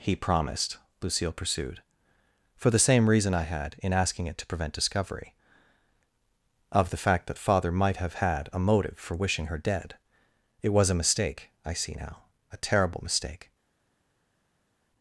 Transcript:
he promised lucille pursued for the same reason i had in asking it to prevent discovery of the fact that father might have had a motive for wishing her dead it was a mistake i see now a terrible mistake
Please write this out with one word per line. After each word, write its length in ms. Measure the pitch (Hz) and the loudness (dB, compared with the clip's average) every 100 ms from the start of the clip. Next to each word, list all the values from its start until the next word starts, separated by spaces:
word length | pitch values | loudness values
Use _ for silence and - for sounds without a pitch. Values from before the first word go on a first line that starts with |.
he 140 | - | 0
promised 640 | 90 - 85 71 64 - - _ _ | -2 2 2 0 -4 -6 -8 _ _
lucille 280 | 92 - 85 | -6 -2 -4
pursued 520 | - 90 - 65 - _ _ _ _ _ _ _ _ | -4 -6 -4 -6 -10 _ _ _ _ _ _ _ _
for 140 | 127 | 2
the 100 | 113 | 4
same 300 | - 123 110 | 6 6 6
reason 240 | 110 101 | 6 4
i 80 | 90 | 0
had 340 | 80 80 71 - | -2 -6 -6 -6
in 120 | 95 | 0
asking 360 | 92 90 - 85 | 2 0 -2 -8
it 100 | - | -8
to 80 | - | -8
prevent 260 | 85 87 | -6 -4
discovery 640 | - - 101 95 - - _ _ _ _ _ _ _ _ _ _ _ _ _ _ | -4 -4 -4 -6 -10 -12 _ _ _ _ _ _ _ _ _ _ _ _ _ _
of 180 | 101 90 | 2 2
the 60 | - | 0
fact 300 | 104 90 - | 2 2 0
that 120 | - | -4
father 320 | - 95 87 | 2 2 2
might 280 | 90 98 95 | 2 0 0
have 160 | 90 | -6
had 340 | - 95 76 80 | -2 -2 -2 -4
a 60 | 92 | -2
motive 380 | 92 107 - - | 2 2 2 -8
for 160 | - | -10
wishing 340 | 87 98 - 78 | -4 -2 -2 -4
her 100 | 78 | -4
dead 400 | 107 95 - - _ _ _ _ _ _ | -4 -4 -6 -20 _ _ _ _ _ _
it 80 | 110 | 2
was 180 | 101 95 | 4 4
a 120 | 90 | 2
mistake 500 | - - 90 - - _ - | 2 0 -2 -4 -18 _ -8
i 80 | |
see 240 | 82 - 78 | -6 -6 -8
now 280 | 71 - _ _ _ | -12 -14 _ _ _
a 60 | - | -12
terrible 440 | - 104 92 - | 0 2 2 -2
mistake 480 | 85 - 71 82 - _ _ _ _ _ _ _ _ _ _ _ _ _ _ _ | -4 -4 -4 -12 -20 _ _ _ _ _ _ _ _ _ _ _ _ _ _ _